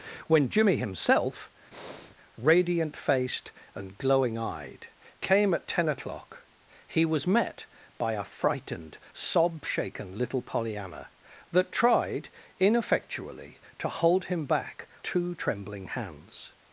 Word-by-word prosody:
When 155 -5 +5
Jimmy 210 -4 +4
himself, 95 -4 +1 0.9
radiant 165 +3 +3
faced 130 -1 -1 0.2
and 95 0 -11
glowing 135 -4 +2
eyed, 115 - -7 0.3
came 195 0 +4
at - - -1
ten 170 -2 +1
o'clock, 140 -4 -7 0.4
he 160 - +3
was 155 -2 0
met 225 +6 +1 0.3
by 115 -1 0
a 100 -2 -3
frightened, 80 -5 -4 0.2
sob 165 -2 +1
shaken 95 -1 -4
little 125 +2 -2
Pollyanna 105 -7 -5 0.4
that 180 +2 +2
tried 240 +1 +2 0.3
ineffectually 220 +5 0 0.2
to - - -1
hold 175 +2 +2
him 170 -5 -2
back - - -2
two 175 0 -1
trembling 100 - -5
hands. - - -9
150 Hz, 115 wpm, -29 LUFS, 115-175 Hz, 0.9 s, When